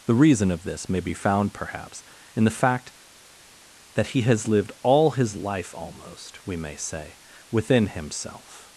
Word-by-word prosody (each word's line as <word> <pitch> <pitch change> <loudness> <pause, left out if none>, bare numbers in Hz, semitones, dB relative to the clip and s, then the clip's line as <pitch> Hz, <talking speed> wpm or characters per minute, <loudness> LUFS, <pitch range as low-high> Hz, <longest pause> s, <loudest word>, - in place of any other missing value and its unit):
The 120 - +4
reason 130 -8 +6
of 85 -2 -4
this - - -8
may 90 - 0
be 90 0 -5
found, 100 +2 0
perhaps, - - -11 0.3
in 110 - +2
the 110 0 +3
fact, 125 -1 0 1.0
that 110 -1 +1
he 135 - 0
has 115 -2 +2
lived 105 -2 +2
all 145 +5 +6
his 125 -5 -1
life 100 -3 -6
almost, - - -15
we 95 -3 -5
may 75 -3 -9
say, - - -8 0.3
within 115 0 +3
himself. 75 -5 -10
110 Hz, 165 wpm, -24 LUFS, 95-125 Hz, 1.0 s, reason